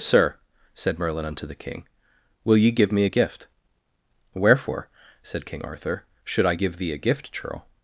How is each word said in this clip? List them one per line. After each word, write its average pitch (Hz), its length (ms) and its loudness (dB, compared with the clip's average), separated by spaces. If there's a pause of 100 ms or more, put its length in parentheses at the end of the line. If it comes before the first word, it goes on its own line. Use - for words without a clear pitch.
Sir, 90 340 2 (380)
said 82 240 -4
Merlin 80 280 -2
unto 76 200 -8
the 73 100 -12
king, - 300 -12 (580)
will 110 140 6
ye 110 140 6
give 110 200 2
me 101 140 2
a 101 40 2
gift? - 400 -2 (880)
Wherefore, 107 560 2 (340)
said - 220 -8
King - 180 -10
Arthur, 85 420 -6 (180)
should - 220 0
I 87 100 2
give 87 240 -2
thee 85 140 -4
a 76 60 -4
gift, 127 340 -2
churl? - 340 -10 (180)